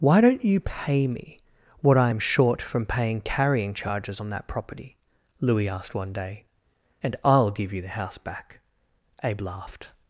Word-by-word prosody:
"Why 150 +7 +7
don't 250 +4 +6
you 195 -3 +4
pay 140 -5 -1
me 120 -2 -8 0.4
what 140 -1 +7
I 125 -2 +6
am 110 -2 -1
short 120 +3 +4
from 120 -3 -3
paying 110 0 -1
carrying 125 -5 0
charges 100 0 -5
on 105 0 -8
that 100 - -7
property?" - - -10 0.4
Louis 110 -5 +2
asked 95 0 -8
one 95 -1 -5
day. 100 +3 -9 0.6
"And - - -3
I'll 135 -6 +6
give 100 -1 -6
you 95 - -5
the 90 - -11
house 95 - -7
back." - - -12 0.6
Abe 105 - -2
laughed. 95 -1 -11
110 Hz, 170 wpm, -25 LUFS, 100-135 Hz, 0.6 s, Why